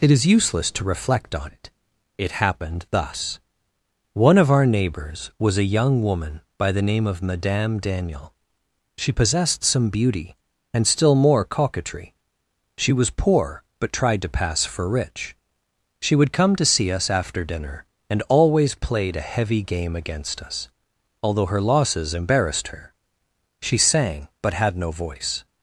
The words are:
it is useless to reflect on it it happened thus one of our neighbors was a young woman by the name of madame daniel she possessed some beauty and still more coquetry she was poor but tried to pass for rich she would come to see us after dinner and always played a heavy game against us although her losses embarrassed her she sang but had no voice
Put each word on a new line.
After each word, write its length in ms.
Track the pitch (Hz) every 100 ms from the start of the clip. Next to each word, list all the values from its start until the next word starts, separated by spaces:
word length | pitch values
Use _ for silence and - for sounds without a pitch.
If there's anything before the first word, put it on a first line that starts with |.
it 80 | 147
is 160 | 139
useless 460 | 147 220 - 85 -
to 120 | -
reflect 520 | 92 87 - 123 -
on 160 | 78 71
it 180 | - - _ _ _ _ -
it 240 | 92 -
happened 460 | 101 - 82 85 -
thus 500 | 95 - - - - _ _ _ _ _ _ _
one 240 | 104 123 196
of 100 | 147
our 160 | 139
neighbors 640 | 131 107 92 78 76 78 - _
was 220 | 107 95
a 140 | 98
young 280 | 107 131 131
woman 400 | 107 90 78 78 _ _
by 140 | 98
the 100 | 98
name 240 | 101 110
of 160 | 107 87
madame 580 | 92 90 98 101 110 110
daniel 540 | 98 92 87 71 73 _ _ _ _ _ _ -
she 140 | -
possessed 520 | 127 113 165 170 -
some 280 | - 131 113
beauty 440 | 104 123 98 - - _ _ _
and 140 | 117 110
still 260 | - 160
more 320 | 139 143 131
coquetry 720 | 95 - 143 92 - - - _ _ _ _ _ _ -
she 160 | -
was 260 | 131 120 -
poor 460 | - 175 73 76 _ _
but 180 | 113 -
tried 220 | 123 104
to 160 | 90 -
pass 260 | 87 80
for 240 | - - 90
rich 480 | 123 90 - - - _ _ _ _ _ _
she 160 | -
would 160 | 147 143
come 240 | - 190
to 160 | 196 160
see 220 | - 95
us 180 | 92 -
after 320 | 95 90 98
dinner 420 | 82 82 71 71 - _ _
and 120 | 101 -
always 460 | 135 160 156 143
played 420 | - - 113 95 85
a 140 | -
heavy 300 | - 110 113
game 360 | 98 87 85 82
against 440 | 82 78 73 -
us 280 | 76 - - _ _ _ _ _
although 300 | 107 104 92
her 100 | 101
losses 520 | 104 147 135 92 78
embarrassed 560 | 85 87 135 85 - -
her 240 | - - _ _ _ _ _ _ _
she 180 | - 117
sang 520 | - 160 120 76 73 _
but 120 | 104
had 240 | 82 104 90
no 160 | 85
voice 500 | 80 82 76 - - _ _